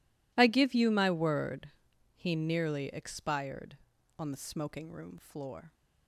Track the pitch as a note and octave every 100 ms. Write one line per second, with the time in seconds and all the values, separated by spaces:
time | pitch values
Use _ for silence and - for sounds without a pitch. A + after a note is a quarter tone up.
0 | _ _ _ - B3 B3 C#4 A#3+ A#3 G#3
1 | F#3+ E3 D#3+ C#3+ C#3 C#3 D3 _ _ _
2 | _ _ F3+ D#3+ D#3 E3 D#3+ D3 C3+ -
3 | - - - D3 C#3 - - - _ _
4 | _ - D3+ C3+ - E3 D3 - D#3+ D#3+
5 | E3+ F3 - D#3 C3+ F2 E3 _ _ _